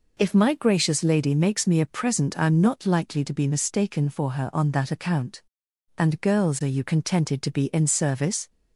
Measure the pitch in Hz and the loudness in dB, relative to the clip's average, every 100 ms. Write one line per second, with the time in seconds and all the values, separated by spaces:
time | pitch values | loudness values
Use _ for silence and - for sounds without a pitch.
0 | _ - 202 196 220 302 233 190 - 151 | _ -2 2 4 4 2 2 2 0 0
1 | 165 156 143 143 180 208 - 165 151 - | 2 2 2 2 2 0 0 2 0 -2
2 | 247 - 139 - 160 160 208 269 202 175 | -2 0 -2 0 2 4 2 0 0 0
3 | 160 147 139 147 139 147 - 208 202 - | -2 -4 -4 -2 -2 -2 -2 -2 -2 0
4 | 143 - 139 135 131 - 151 139 135 151 | -2 -2 -4 -4 -4 0 0 0 -2 -4
5 | 180 160 123 - _ _ _ _ _ - | -2 -2 -2 -10 _ _ _ _ _ -2
6 | 165 156 202 208 180 139 139 135 131 156 | 0 0 0 2 0 0 -2 -2 0 -2
7 | - 180 151 135 147 143 139 160 151 - | 0 -2 0 -2 -4 -2 -2 0 0 0
8 | 151 131 147 - - _ _ | -2 0 -2 -4 -10 _ _